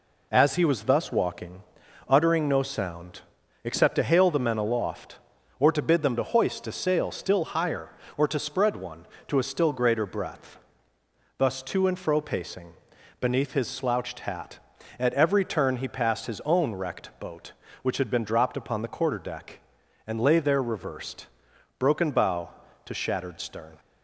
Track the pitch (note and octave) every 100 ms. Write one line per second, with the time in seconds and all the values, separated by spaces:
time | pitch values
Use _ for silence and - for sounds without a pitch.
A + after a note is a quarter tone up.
0 | _ _ _ A2+ C#3+ - E3 A#2+ G#2+ C#3+
1 | - A2+ F2+ - F2 F#2 - _ - -
2 | - C#3 E3 E3 D3 C#3 C3+ - F#2 E2+
3 | F2 - - _ _ _ A#2 - - -
4 | A#2+ E3+ F#3 D3 B2 A2 G#2+ A#2+ F2+ F2
5 | - - _ _ _ _ D3+ D#3 B2+ E3
6 | C3+ A#2 A2 A#3 C#3+ - A2+ - F#3 F3+
7 | G2 - - G3+ D#3 D#3+ F3 G2 D#2+ -
8 | - - D3+ D3 - F#3 G#3 G#2 F2+ E2
9 | E2 - - C#3+ B2 - E3 B2 B2 A2+
10 | G2+ G#2 F2 - - - _ _ _ _
11 | _ _ _ _ C3 - - F#3+ F#3+ F#3
12 | - D3+ D3+ G2+ E2+ F#2 E2+ - _ -
13 | - _ B2 B2+ C#3 C#3+ A#2+ - B2+ B2
14 | A#2+ - - F2+ - - _ _ - -
15 | B2+ C#3 E3 G3+ F#3 - C3+ B2+ C3 -
16 | A#2 A2 - G#2 C#3+ F3+ C3+ F#2+ F#2 -
17 | - - G2 E2+ - - - - C3 B2+
18 | A#2 A#2+ G#2+ A2+ B2+ C#3 - A2 A2+ -
19 | E3 G#2+ E2+ D#2+ - - _ _ _ _
20 | - A2 B2+ E3 C#3+ C#3 A#2+ G#2+ F#2+ D#2
21 | - - - _ _ _ _ _ C3 D3+
22 | E3 B2 G2+ F2 E2+ - - _ - A#2
23 | - G2 F2+ E2 - F2+ D#2+ D#2+ _ _